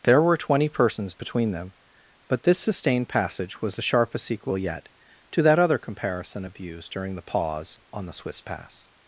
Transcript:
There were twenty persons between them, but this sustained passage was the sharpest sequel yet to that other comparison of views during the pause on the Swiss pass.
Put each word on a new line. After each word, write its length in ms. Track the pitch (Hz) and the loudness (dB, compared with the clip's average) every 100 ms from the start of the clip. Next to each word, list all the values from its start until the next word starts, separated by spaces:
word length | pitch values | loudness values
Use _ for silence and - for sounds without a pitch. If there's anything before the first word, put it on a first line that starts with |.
There 180 | - 131 | 6 6
were 160 | 165 165 | 6 2
twenty 320 | - 143 147 | 2 2 2
persons 440 | - 120 - 98 | 2 2 2 -8
between 380 | - - 120 113 | -8 -4 -2 0
them, 220 | 87 92 _ _ _ _ _ _ | -2 -8 _ _ _ _ _ _
but 160 | 127 | 2
this 160 | - 180 | 2 2
sustained 500 | - - 139 123 123 | 0 0 0 0 2
passage 520 | 123 95 - 113 - | 0 0 -4 -8 -6
was 140 | 107 | -6
the 60 | - | -4
sharpest 440 | - 127 117 117 | 0 2 2 -2
sequel 320 | - 113 - 95 | -4 -4 -4 -4
yet 320 | 92 80 - _ _ _ _ | -4 -6 -12 _ _ _ _
to 100 | - | 4
that 160 | 151 156 | 6 6
other 180 | 175 135 | 4 2
comparison 680 | - 101 101 90 - 104 | -2 -6 -4 -4 -6 -8
of 120 | 92 | -10
views 340 | - 90 82 - | -10 -12 -12 -10
during 260 | 98 95 | -8 -6
the 80 | 92 | -8
pause 560 | - 101 82 78 82 - _ | -4 -2 -2 -4 -8 -10 _
on 140 | 104 90 | -10 -8
the 60 | |
Swiss 280 | - - - | -10 -8 -10
pass. 500 | - 80 82 - - _ | -8 -12 -12 -16 -16 _